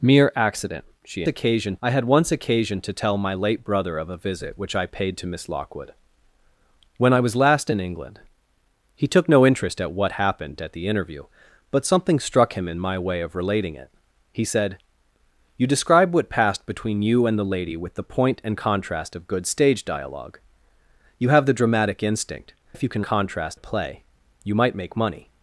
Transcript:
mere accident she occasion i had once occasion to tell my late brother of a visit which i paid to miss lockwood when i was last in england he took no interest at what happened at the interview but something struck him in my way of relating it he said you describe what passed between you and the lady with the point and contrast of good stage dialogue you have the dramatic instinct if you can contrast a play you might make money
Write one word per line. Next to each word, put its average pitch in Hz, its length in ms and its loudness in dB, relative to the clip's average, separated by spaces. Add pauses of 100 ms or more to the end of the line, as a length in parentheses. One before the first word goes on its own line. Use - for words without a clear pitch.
mere 139 320 6
accident 104 500 -2 (200)
she - 200 -8
occasion 113 560 -2
i 123 80 0
had 127 140 0
once 143 260 4
occasion 113 500 0
to 101 120 -8
tell 101 260 -2
my 95 160 -2
late 104 280 -2
brother 90 360 -2
of 80 100 -6
a 92 80 -10
visit 92 400 -8
which 95 180 -8
i 92 120 -2
paid 95 320 -4
to - 80 -10
miss 87 200 -8
lockwood 73 460 -10 (1040)
when 123 160 4
i 127 80 4
was 120 140 0
last 139 340 4
in 104 120 0
england 90 400 -10 (720)
he 147 120 -2
took 175 220 2
no 135 160 8
interest 123 340 2
at 85 140 -6
what 95 200 -2
happened 82 460 -2
at 80 140 -10
the 85 140 -6
interview 87 380 -4 (460)
but 135 140 0
something 180 340 2
struck - 340 2
him 90 140 -6
in 85 120 -6
my 95 180 -4
way 90 240 -2
of 85 140 -6
relating 92 400 -2
it 65 160 -18 (400)
he 113 140 -4
said 101 340 -2 (760)
you 127 100 0
describe 170 480 4
what - 160 0
passed 107 340 0
between 104 380 -4
you 117 240 2
and 110 100 0
the 104 80 -2
lady 90 320 -4
with 85 160 -10
the - 180 -10
point 131 320 0
and 107 140 -4
contrast 95 580 -4
of 85 120 -12
good 92 180 -4
stage 139 400 2
dialogue 69 540 -10 (800)
you 123 100 2
have 147 160 6
the 131 140 2
dramatic 110 440 2
instinct - 520 -4 (160)
if - 120 -8
you 127 60 -2
can 104 140 -4
contrast 95 580 -2
a - 60 -20
play 78 420 -8 (420)
you 104 120 -4
might 120 180 2
make 90 220 -10
money 101 340 -4 (120)